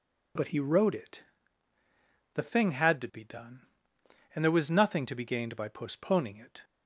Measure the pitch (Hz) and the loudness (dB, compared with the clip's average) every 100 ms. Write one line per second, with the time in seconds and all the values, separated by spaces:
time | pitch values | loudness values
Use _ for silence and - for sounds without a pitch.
0 | _ _ _ - 143 147 139 170 214 117 | _ _ _ -6 -2 -2 2 4 4 0
1 | - - _ _ _ _ _ _ _ _ | -10 -20 _ _ _ _ _ _ _ _
2 | _ _ _ - - 233 208 131 160 147 | _ _ _ -8 -2 2 2 4 2 2
3 | 120 113 110 117 117 127 _ _ _ _ | -4 -10 -14 -16 -16 -20 _ _ _ _
4 | _ - _ - 160 165 156 170 208 170 | _ -20 _ 0 4 4 4 4 4 2
5 | 127 127 120 120 117 113 110 - 117 - | -4 -6 -4 -4 -4 -6 -10 -8 -10 -10
6 | - 185 120 147 117 - - _ | 0 0 0 -10 -20 -20 -20 _